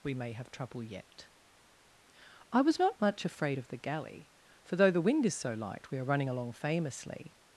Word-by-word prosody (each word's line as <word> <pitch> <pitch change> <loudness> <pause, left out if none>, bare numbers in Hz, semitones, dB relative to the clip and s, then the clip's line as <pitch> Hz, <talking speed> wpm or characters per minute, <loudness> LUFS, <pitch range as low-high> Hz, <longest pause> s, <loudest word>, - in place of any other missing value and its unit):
We 140 - -3
may 120 -2 -6
have 120 +2 -12
trouble 125 -2 -9
yet. 100 -4 -14 1.3
I 245 - +7
was 320 +3 +4
not 375 - +3
much 205 -1 +2
afraid 150 -5 -2
of 130 - -8
the 125 - -10
galley, 140 +4 -7 0.3
for 180 - -4
though 195 0 +8
the 175 -1 +3
wind 245 - +4
is 200 - +3
so 125 -3 -3
light 110 -2 -8
we 140 - -4
are 130 - -4
running 140 0 +1
along 125 -1 -4
famously. 150 +3 -4
140 Hz, 200 wpm, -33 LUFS, 125-190 Hz, 1.3 s, though